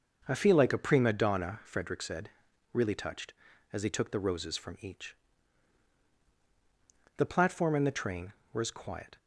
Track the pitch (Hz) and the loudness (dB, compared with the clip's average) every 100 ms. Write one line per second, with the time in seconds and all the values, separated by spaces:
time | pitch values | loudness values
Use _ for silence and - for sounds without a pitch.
0 | _ _ - 139 208 165 127 113 - 143 | _ _ -6 2 6 8 6 2 2 4
1 | 120 107 110 98 87 107 - 101 87 92 | 4 4 2 2 -2 -8 -8 -6 -6 -8
2 | - 82 - _ _ _ _ 120 110 98 | -6 -8 -10 _ _ _ _ 0 0 0
3 | 82 - - - - - _ 104 104 - | -6 -8 -14 -16 -20 -20 _ -4 -2 -2
4 | - 107 95 87 82 - - 87 98 90 | -2 0 -2 -2 -6 -8 -10 -12 -14 -12
5 | - - _ _ _ _ _ _ _ _ | -18 -20 _ _ _ _ _ _ _ _
6 | _ _ _ _ _ _ _ _ _ _ | _ _ _ _ _ _ _ _ _ _
7 | _ - 147 - 180 - 165 147 139 135 | _ -4 0 2 2 2 0 2 2 0
8 | 104 90 92 - _ 120 117 - - 85 | -6 -6 -10 -16 _ -4 -4 -6 -10 -12
9 | - - | -12 -20